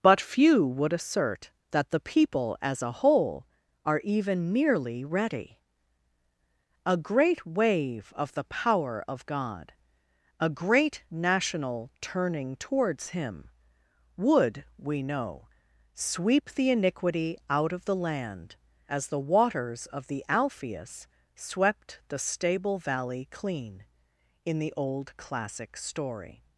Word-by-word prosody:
But 190 +1 +10
few 285 - +6
would 140 +5 0
assert 170 - -2 0.2
that - - +1
the - - +2
people 300 - +2
as 135 -1 -2
a 120 -1 -3
whole 280 - +4 0.4
are 155 0 +2
even 200 -4 0
nearly 165 - +2
ready. 190 - -3 1.3
A 185 0 +4
great 275 - +3
wave 165 - +1
of 145 -1 -4
the 145 - -4
Power 160 - 0
of 135 -1 -8
God, 125 - -6 0.7
a 160 - +2
great 235 - +3
national 165 -8 0
turning 165 -8 -3
towards 250 - -1
Him, 125 - -7 0.7
would, - - +4
we 145 -1 -4
know, 120 - -6 0.5
sweep 235 - +2
the 260 -1 +2
iniquity 175 -6 +1
out 150 +4 +2
of 180 0 -7
the 200 - +1
land 130 - -5 0.3
as 140 -2 -3
the 145 - -2
waters 140 - +2
of 140 -2 -10
the 140 -2 -6
Alpheus 135 - -2 0.3
swept 195 - 0
the 140 - -6
stable 190 +6 0
valley 130 -4 -4
clean, 120 - -7 0.6
in 165 -2 -1
the 155 0 -3
old 135 -1 -4
classic - - -8
story. - - -7
160 Hz, 120 wpm, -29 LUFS, 130-200 Hz, 1.3 s, But